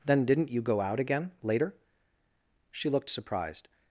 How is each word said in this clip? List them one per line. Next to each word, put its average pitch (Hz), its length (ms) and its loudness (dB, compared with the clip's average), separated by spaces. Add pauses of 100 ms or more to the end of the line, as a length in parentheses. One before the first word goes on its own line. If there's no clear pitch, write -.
"Then 139 200 4
didn't 139 240 2
you 120 120 -2
go 113 200 0
out 101 180 0
again, 143 320 -2 (120)
later?" 117 320 0 (960)
She - 180 -4
looked 139 200 0
surprised. 87 580 -6 (220)